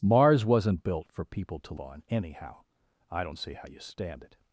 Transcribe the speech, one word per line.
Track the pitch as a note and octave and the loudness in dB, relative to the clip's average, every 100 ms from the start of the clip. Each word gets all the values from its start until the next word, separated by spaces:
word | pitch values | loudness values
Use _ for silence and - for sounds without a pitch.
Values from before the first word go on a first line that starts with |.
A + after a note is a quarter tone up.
Mars | G2 A#2 D3 D3 | 6 6 8 6
wasn't | A2 A#2 G#2 F2+ | 4 4 4 0
built | F#2+ E2 - | -2 -4 -6
for | - | -12
people | E2 - F#2 D#2+ | -10 -8 -10 -12
to | - D2 | -12 -14
on, | C2+ C#2+ _ | -14 -16 _
anyhow. | A#2 E2+ C#2+ B1+ G#1+ _ _ _ _ _ | -4 -4 -12 -16 -18 _ _ _ _ _
I | E2+ | -6
don't | E2+ D2 | -6 -10
see | - | -14
how | C#2 - | -14 -16
you | - | -18
stand | - - F2+ C#2 | -18 -10 -10 -10
it." | - _ _ | -18 _ _